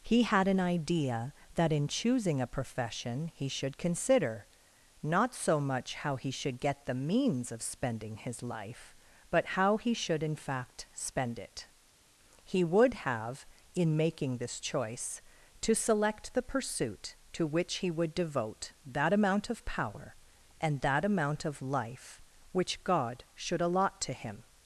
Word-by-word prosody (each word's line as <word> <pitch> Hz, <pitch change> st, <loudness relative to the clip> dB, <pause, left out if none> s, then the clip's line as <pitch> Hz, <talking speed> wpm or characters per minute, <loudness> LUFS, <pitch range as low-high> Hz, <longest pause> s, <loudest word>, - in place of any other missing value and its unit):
He 235 Hz, +1 st, +5 dB
had 195 Hz, -4 st, +5 dB
an 195 Hz, -1 st, +5 dB
idea 150 Hz, -8 st, 0 dB, 0.2 s
that 165 Hz, -2 st, +4 dB
in 145 Hz, -2 st, +2 dB
choosing 215 Hz, -, +2 dB
a 125 Hz, -, -1 dB
profession 130 Hz, +3 st, -5 dB
he 140 Hz, -, -5 dB
should 135 Hz, +1 st, -3 dB
consider, 175 Hz, -, +2 dB, 0.6 s
not 205 Hz, +12 st, +3 dB
so 165 Hz, -9 st, +2 dB
much 135 Hz, -3 st, -2 dB
how 145 Hz, -2 st, -2 dB
he 135 Hz, +1 st, -5 dB
should 130 Hz, -1 st, -4 dB
get 140 Hz, 0 st, -1 dB
the 135 Hz, -, -2 dB
means 135 Hz, -, +1 dB
of 115 Hz, -1 st, -9 dB
spending 110 Hz, -3 st, -4 dB
his 120 Hz, +3 st, -8 dB
life, 115 Hz, -3 st, -10 dB, 0.3 s
but -, -, +4 dB
how 195 Hz, +3 st, +4 dB
he 230 Hz, +2 st, +1 dB
should 175 Hz, -9 st, 0 dB
in 155 Hz, -1 st, -1 dB
fact 130 Hz, -5 st, -7 dB
spend 120 Hz, -3 st, -3 dB
it. -, -, -12 dB, 0.8 s
He 190 Hz, -2 st, +2 dB
would 220 Hz, +9 st, +6 dB
have, 125 Hz, -, -4 dB, 0.3 s
in 165 Hz, -4 st, +3 dB
making 155 Hz, -5 st, 0 dB
this 120 Hz, -1 st, -5 dB
choice, -, -, -3 dB, 0.4 s
to 225 Hz, -, +4 dB
select 215 Hz, -1 st, +2 dB
the 255 Hz, -, +2 dB
pursuit 270 Hz, -, -3 dB, 0.2 s
to 170 Hz, -, 0 dB
which 170 Hz, +3 st, 0 dB
he 185 Hz, -3 st, -1 dB
would 165 Hz, -1 st, -1 dB
devote 150 Hz, -11 st, -3 dB
that 140 Hz, +8 st, +2 dB
amount 205 Hz, +1 st, +4 dB
of 235 Hz, -, -5 dB
power -, -, -6 dB, 0.4 s
and 150 Hz, -4 st, 0 dB
that 145 Hz, +3 st, +3 dB
amount 150 Hz, -8 st, +1 dB
of 145 Hz, -3 st, -4 dB
life 130 Hz, -2 st, -5 dB, 0.3 s
which 180 Hz, -1 st, 0 dB
God 135 Hz, -10 st, +1 dB
should 175 Hz, -1 st, -2 dB
allot 185 Hz, +3 st, +2 dB
to -, -, -1 dB
him. -, -, -11 dB
155 Hz, 155 wpm, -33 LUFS, 130-190 Hz, 0.8 s, would